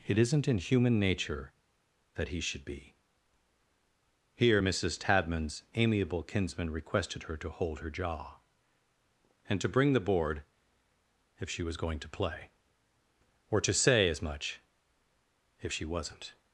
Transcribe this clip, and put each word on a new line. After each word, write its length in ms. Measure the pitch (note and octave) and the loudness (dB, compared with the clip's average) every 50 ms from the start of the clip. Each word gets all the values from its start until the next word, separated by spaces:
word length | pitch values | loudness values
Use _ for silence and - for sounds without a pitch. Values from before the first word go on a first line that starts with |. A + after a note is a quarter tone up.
| - | 0
It 100 | - G#2 | 2 4
isn't 300 | G#2+ A#2+ A#2+ D3+ D3+ C3+ | 4 4 4 4 2 2
in 100 | D3 B2 | 2 0
human 420 | F#2 - - C3 B2 B2 B2 A#2 G#2+ | 0 2 2 4 4 6 4 4 4
nature 540 | G2+ F#2+ F2+ - - - D#2 C#2 C#2+ - _ _ _ _ _ _ _ _ _ _ _ _ _ | 4 2 2 0 -2 -6 -6 -6 -8 -12 _ _ _ _ _ _ _ _ _ _ _ _ _
that 140 | - E2 C#2+ | -6 -6 -4
he 100 | D#2+ E2+ | -4 -4
should 260 | E2+ - - D2 C#2 | -4 -4 -6 -8 -10
be." 320 | - C#2 C#2 - - _ _ _ _ _ _ _ _ _ _ _ _ _ _ _ _ _ _ _ _ _ _ _ _ _ _ _ _ _ | -10 -12 -12 -14 -20 _ _ _ _ _ _ _ _ _ _ _ _ _ _ _ _ _ _ _ _ _ _ _ _ _ _ _ _ _
Here 260 | - B2 A#2+ A2 G2+ | 4 4 6 6 6
Missus 360 | F#2 F#2+ F2+ - - F2 - | 4 2 0 0 -2 -4 -4
Tadman's 680 | - - - G2+ F#2+ E2 E2 E2+ E2 D#2 D2+ - - _ _ - | -2 2 4 4 4 4 2 -2 -2 -2 -4 -8 -12 _ _ 0
amiable 480 | A2+ A#2 A2+ G#2+ G2+ F#2+ - F2+ E2+ | 0 2 2 2 2 0 -2 -4 -6
kinsman 480 | D#2 - - G#2 F#2+ E2 - - F2 D#2+ | -6 -4 -2 -2 -2 -2 -4 -6 -6 -4
requested 540 | D#2 E2 - - - G#2 F2 - - D#2+ - | -4 -8 -6 -2 -2 -2 -2 -2 -10 -12 -10
her 120 | - D#2+ | -10 -10
to 120 | D2+ - D#2+ | -8 -8 -10
hold 300 | - - F#2 D#2+ D#2 - | -6 -4 -4 -4 -4 -8
her 100 | - D#2 | -10 -10
jaw, 480 | D#2 - F2+ F2 E2 D2+ D2 D2 - _ _ _ _ _ _ _ _ _ _ _ _ _ _ _ _ _ _ _ _ _ _ - | -8 -6 -6 -6 -6 -6 -10 -14 -18 _ _ _ _ _ _ _ _ _ _ _ _ _ _ _ _ _ _ _ _ _ _ -4
and 100 | G#2+ F#2 | -2 -2
to 80 | - | -2
bring 260 | - - B2+ C#3 D3 C3+ | 0 2 2 4 4 2
the 60 | A#2+ | 2
board 440 | F2+ G2+ G2 E2+ D#2+ D2+ D#2 D2+ - _ _ _ _ _ _ _ _ _ _ _ _ _ _ _ _ _ _ _ | 2 2 0 2 0 -2 -4 -6 -10 _ _ _ _ _ _ _ _ _ _ _ _ _ _ _ _ _ _ _
if 100 | F#2+ - | -10 -8
she 140 | - - F2 | -6 -6 -4
was 120 | E2 D#2+ | -6 -4
going 220 | - - D#2+ E2 D2+ | -4 -4 -4 -4 -4
to 80 | - | -8
play, 440 | - - - G2 E2 - - - - _ _ _ _ _ _ _ _ _ _ _ _ _ _ _ _ _ _ _ _ | -12 -6 -4 -4 -4 -4 -8 -16 -20 _ _ _ _ _ _ _ _ _ _ _ _ _ _ _ _ _ _ _ _
or 100 | G#2+ G2+ | 0 2
to 140 | - - G2 | 2 2 2
say 340 | - - C#3+ B2+ A2+ G2 | 4 4 6 6 6 6
as 140 | F2 D#2 - | 4 2 -2
much 380 | E2+ D#2 D2 D2 - - - - _ _ _ _ _ _ _ _ _ _ _ _ _ _ _ _ _ _ _ _ | -4 -6 -6 -6 -8 -10 -10 -12 _ _ _ _ _ _ _ _ _ _ _ _ _ _ _ _ _ _ _ _
if 120 | - E2+ | -8 -8
she 140 | - - E2 | -6 -6 -6
wasn't. 500 | D#2 E2+ E2+ D2+ - - - - - - _ _ _ | -4 -4 -4 -4 -6 -12 -14 -18 -18 -18 _ _ _